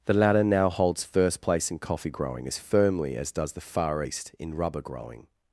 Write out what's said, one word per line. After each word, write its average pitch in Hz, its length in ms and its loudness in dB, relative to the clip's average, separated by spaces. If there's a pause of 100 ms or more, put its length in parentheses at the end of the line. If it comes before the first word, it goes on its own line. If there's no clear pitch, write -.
The 107 100 2
latter 104 280 6
now 98 280 4
holds 90 320 0
first 92 380 2
place 85 280 0
in 82 80 -6
coffee - 320 -6
growing 64 380 -6
as 65 100 -8
firmly 92 580 2
as 67 160 -6
does 78 220 -4
the 76 80 -12
Far 76 420 -2
East - 380 -8
in 80 160 -10
rubber 80 260 -4
growing. 58 460 -12 (260)